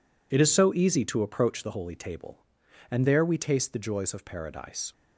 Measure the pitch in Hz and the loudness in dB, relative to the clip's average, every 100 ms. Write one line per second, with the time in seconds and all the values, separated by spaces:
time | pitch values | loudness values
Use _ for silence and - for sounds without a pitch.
0 | _ _ _ 135 151 - 190 180 185 143 | _ _ _ 4 4 6 4 4 2 2
1 | 104 117 104 - 117 - 107 101 87 85 | 0 0 -2 0 0 0 -8 -8 -8 -8
2 | 101 80 - - _ _ _ - - 123 | -10 -10 -12 -20 _ _ _ -20 -4 0
3 | 131 143 165 165 - 135 - 113 107 101 | 4 4 2 -2 0 -2 -2 -6 -4 -4
4 | 98 101 - 90 80 69 - - - _ | -4 -8 -12 -10 -10 -12 -14 -12 -12 _
5 | _ | _